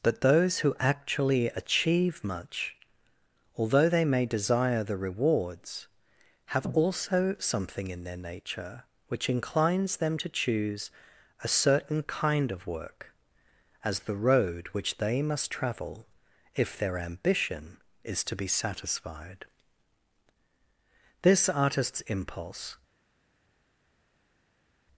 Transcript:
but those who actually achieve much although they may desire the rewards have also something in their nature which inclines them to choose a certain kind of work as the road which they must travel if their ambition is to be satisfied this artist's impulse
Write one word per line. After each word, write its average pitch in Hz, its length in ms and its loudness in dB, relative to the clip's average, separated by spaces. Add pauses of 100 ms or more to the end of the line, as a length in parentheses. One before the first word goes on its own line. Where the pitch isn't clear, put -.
but 110 180 4
those 165 380 6
who 139 200 2
actually 135 680 2
achieve - 760 0
much - 520 -6 (800)
although 135 340 4
they 165 160 4
may 127 200 2
desire 117 580 2
the 101 140 -4
rewards 95 920 -2 (600)
have - 180 0
also 180 720 0
something 98 480 -4
in 87 160 -8
their 90 140 -8
nature 90 680 -10 (260)
which - 200 -4
inclines 160 680 2
them 160 200 0
to 160 120 -6
choose 104 600 -2 (540)
a 120 40 -4
certain 147 560 2
kind 147 480 0
of 92 160 -8
work - 460 -8 (680)
as 107 180 -2
the 104 140 -4
road 101 560 2
which - 260 -4
they 117 240 0
must 151 300 -4
travel 113 560 -6 (480)
if - 220 0
their 92 200 -2
ambition 87 800 -4 (260)
is - 200 -6
to - 120 -6
be 95 120 -6
satisfied 90 1000 -6 (1800)
this 185 280 6
artist's 139 520 0
impulse - 760 -6 (2250)